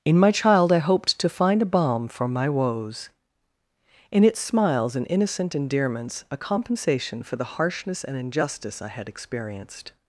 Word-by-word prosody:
In 155 +3 +5
my 200 +3 +7
child 205 -5 +5
I 170 - +5
hoped 185 +3 +2
to 175 - +2
find 190 +5 +2
a - - +3
balm 155 - +1
for 125 +1 -4
my 125 +3 -1
woes: 120 -5 -3 1.0
in 205 0 +5
its 220 - +5
smiles 140 - +1
and 125 -2 -3
innocent 185 -1 0
endearments 135 -5 -3
a 140 - -6
compensation 200 - -3
for - - -8
the 125 +3 -8
harshness 180 +3 -3
and 135 - -8
injustice 125 -4 -4
I 105 - -9
had 105 +1 -11
experienced. 105 -3 -11
140 Hz, 165 wpm, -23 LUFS, 120-185 Hz, 1.0 s, my